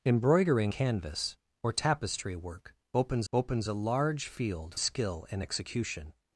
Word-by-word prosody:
Embroidering 125 - +5
canvas, 100 - -1 0.3
or - - +1
tapestry 95 -3 0
work, 85 +1 -12 0.2
opens 125 -4 +1
opens 120 -3 +1
a - - 0
large 135 +8 0
field 90 -9 -5
skill 95 - -1
in 100 - -4
execution. 95 -5 -4
115 Hz, 125 wpm, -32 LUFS, 95-130 Hz, 0.3 s, Embroidering